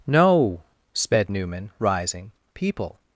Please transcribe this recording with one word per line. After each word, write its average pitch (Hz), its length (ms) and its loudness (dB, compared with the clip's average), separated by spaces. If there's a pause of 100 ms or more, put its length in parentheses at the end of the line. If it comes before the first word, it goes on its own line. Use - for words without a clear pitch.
'No,' 147 580 4 (280)
sped 107 360 0
Newman, 95 500 -8
rising. 92 540 -4 (220)
'People? 101 460 -6 (160)